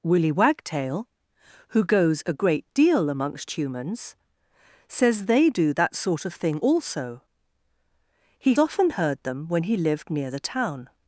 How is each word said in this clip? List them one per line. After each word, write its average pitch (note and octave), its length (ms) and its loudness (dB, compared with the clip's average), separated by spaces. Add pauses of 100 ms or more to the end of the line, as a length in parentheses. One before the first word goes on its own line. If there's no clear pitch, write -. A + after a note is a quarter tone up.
Willy E3 280 2
Wagtail, D#3+ 760 0 (600)
who A3 140 2
goes E3+ 420 2
a E3+ 80 -2
great D#3+ 400 0
deal C#4 380 4
amongst C#3 400 -6
Humans, C#3 640 -6 (720)
says A3+ 380 0
they C4 260 4
do D#3 240 2
that - 200 0
sort F3 300 -2
of F3+ 80 -6
thing D#3 280 -2
also; D3 600 -2 (1200)
he C4 180 2
often D#4 340 2
heard D3 320 -2
them C3+ 260 -6
when E3+ 140 0
he A3 120 0
lived D#3 340 -2
near C#3+ 200 -2
the C#3 100 -8
town." D#3 480 -6 (200)